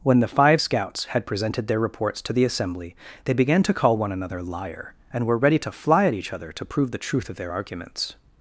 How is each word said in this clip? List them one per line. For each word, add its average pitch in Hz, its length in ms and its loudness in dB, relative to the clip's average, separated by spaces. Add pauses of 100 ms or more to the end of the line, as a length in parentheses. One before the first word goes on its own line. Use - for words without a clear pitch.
"When 127 160 6
the 113 80 4
five 147 340 6
scouts - 480 -4
had - 200 -2
presented 101 400 -4
their 110 140 0
reports 107 420 -2
to - 100 -6
the 127 120 4
assembly, 90 500 -4 (300)
they 131 80 0
began 139 300 4
to 202 100 2
call 117 240 4
one 104 160 -2
another 92 280 -6
liar, 90 540 -10 (180)
and 117 140 -2
were 117 100 2
ready 147 220 4
to - 120 -4
fly 170 340 2
at 139 100 2
each 90 180 -8
other 85 200 -10
to - 120 -10
prove 131 280 -2
the - 60 -8
truth - 300 -4
of 95 80 -10
their 87 160 -8
arguments. - 640 -8 (260)